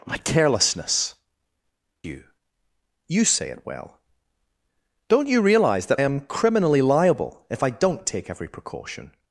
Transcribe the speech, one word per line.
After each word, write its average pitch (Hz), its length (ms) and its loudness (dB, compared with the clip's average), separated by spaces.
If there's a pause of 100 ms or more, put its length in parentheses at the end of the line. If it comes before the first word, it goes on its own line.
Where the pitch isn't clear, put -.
"My - 120 -10
carelessness! - 960 0 (880)
You 69 200 -14 (840)
you 208 160 0
say - 280 -2
it - 140 -16
well. - 340 -14 (1080)
Don't 277 200 4
you 254 120 2
realize 196 460 4
that 135 160 0
am 139 200 0
criminally 175 600 2
liable 139 680 0
if 117 140 -2
I 131 60 0
don't 160 360 -2
take - 240 -6
every 87 180 -10
precaution?" - 640 -14 (180)